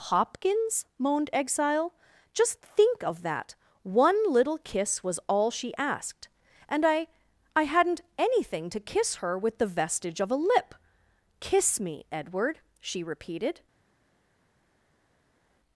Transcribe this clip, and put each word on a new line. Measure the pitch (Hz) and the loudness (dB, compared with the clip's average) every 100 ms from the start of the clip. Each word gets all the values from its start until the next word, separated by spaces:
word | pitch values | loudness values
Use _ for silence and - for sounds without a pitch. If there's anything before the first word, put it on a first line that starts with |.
"Hopkins," | - 180 - - 370 427 440 - - _ | 2 2 2 -2 0 0 0 -2 -6 _
moaned | 262 294 302 | 0 0 0
exile, | 269 262 - 294 302 339 _ _ _ _ | -2 -2 -2 0 0 -2 _ _ _ _
"just | - 466 - | 0 0 0
think | - - 440 480 | -2 4 4 4
of | 160 170 | -6 -6
that! | 170 143 - - _ _ | -4 -6 -8 -20 _ _
One | 196 196 302 403 427 | -2 4 4 4 2
little | 247 269 311 | 2 2 -2
kiss | - 202 202 - | -4 -4 -2 -2
was | 180 175 - | -4 -6 -2
all | 202 220 | 0 0
she | - 240 - | -2 -8 -4
asked, | 277 185 - - - _ _ _ - | -4 -4 -8 -14 -20 _ _ _ -6
and | 294 | 0
I | 320 311 330 _ _ _ _ 311 | 2 2 -2 _ _ _ _ 0
I | |
hadn't | 311 349 349 349 - - | 2 4 4 0 -6 0
anything | 427 494 - 165 170 | 2 2 0 -6 -6
to | 208 | -8
kiss | - 403 466 - | -2 -2 -2 -2
her | 175 185 | -4 -2
with | 220 - | -2 0
the | 214 | -2
vestige | 175 160 - 180 165 | 0 -2 -2 -6 -4
of | 196 | -2
a | 262 | 0
lip. | 349 480 - - _ _ _ _ _ _ | 4 2 0 -20 _ _ _ _ _ _
"'Kiss | - 392 - - | 0 2 2 -2
me, | 180 147 - | -4 -8 -8
Edward,' | 156 160 185 247 320 _ _ | -8 -6 -2 -2 -4 _ _
she | - 185 | -10 -8
repeated. | 165 151 - 165 247 - _ _ _ _ _ _ _ _ _ _ _ _ _ _ _ _ _ _ _ _ _ | -6 -8 -8 -4 -4 -6 _ _ _ _ _ _ _ _ _ _ _ _ _ _ _ _ _ _ _ _ _